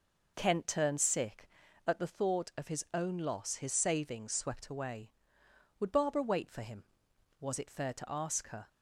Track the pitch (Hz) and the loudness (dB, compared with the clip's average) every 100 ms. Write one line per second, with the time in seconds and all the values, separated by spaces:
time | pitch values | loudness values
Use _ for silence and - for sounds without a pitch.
0 | _ _ _ - 202 170 - - 151 147 | _ _ _ 0 4 4 2 2 2 4
1 | - - 110 - - - - - - 170 | 2 2 -2 -6 -20 -20 -20 -4 0 0
2 | 170 - 196 180 175 - 143 151 - 175 | -2 2 2 2 0 -8 -6 -6 -2 -2
3 | 180 180 151 101 - - 135 - 190 156 | 0 0 -2 -2 -4 -4 -2 2 2 2
4 | 147 117 107 - - 120 - 139 131 113 | -2 -8 -4 -4 -4 -6 -8 -6 -4 -6
5 | 110 _ _ _ _ - _ _ 196 285 | -12 _ _ _ _ -20 _ _ 4 4
6 | 285 285 247 180 - - 110 107 - _ | 4 2 2 0 0 -10 -10 -12 -16 _
7 | _ _ _ _ 135 135 - - 135 - | _ _ _ _ -6 -4 -6 -4 -4 -4
8 | - 147 156 - - 110 104 _ | -4 -4 -2 -2 -4 -12 -12 _